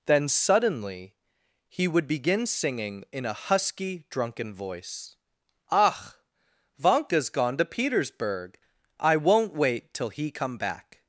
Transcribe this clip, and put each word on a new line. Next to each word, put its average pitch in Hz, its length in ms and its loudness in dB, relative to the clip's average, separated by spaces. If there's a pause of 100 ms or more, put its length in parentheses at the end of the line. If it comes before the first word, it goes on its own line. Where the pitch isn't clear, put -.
Then 147 220 4
suddenly 120 880 0 (540)
he 180 180 -2
would 160 220 0
begin 160 380 0
singing 110 680 -4
in 131 140 -6
a 110 80 -4
husky 190 760 -2
drunken 117 440 -6
voice: 92 600 -10 (540)
"Ach, 196 460 2 (640)
Vanka's 175 520 2
gone 127 280 0
to 170 80 2
Petersburg; 123 920 -4 (400)
I 160 180 4
won't 185 380 4
wait 135 400 0
till 117 160 -4
he 147 220 -6
come 127 260 -6
back." 95 400 -6 (100)